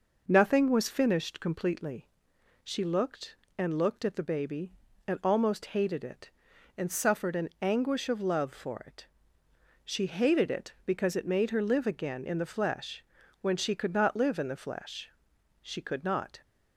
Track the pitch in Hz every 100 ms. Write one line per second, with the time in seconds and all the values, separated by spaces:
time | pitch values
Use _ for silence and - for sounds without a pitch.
0 | _ _ - 185 208 277 269 240 - -
1 | 262 170 - - 180 160 185 170 160 120
2 | _ _ _ _ _ _ - - 175 175
3 | 254 - - - _ - 180 156 180 -
4 | 208 - 170 156 143 147 185 - _ _
5 | - 185 185 214 220 208 - 208 202 170
6 | 123 - - _ _ - - - 180 -
7 | 214 214 185 170 165 _ 190 226 254 277
8 | - 220 190 165 139 - 139 113 - -
9 | - _ _ _ _ _ _ _ - -
10 | 185 170 254 320 185 131 - - - 185
11 | 185 190 - 185 220 226 208 269 240 160
12 | 151 127 131 165 165 - 196 - - -
13 | _ _ - _ 190 185 - 208 202 196
14 | 208 214 277 170 135 139 - - - -
15 | - _ _ _ _ _ - - - 135
16 | 180 180 - - _ _ _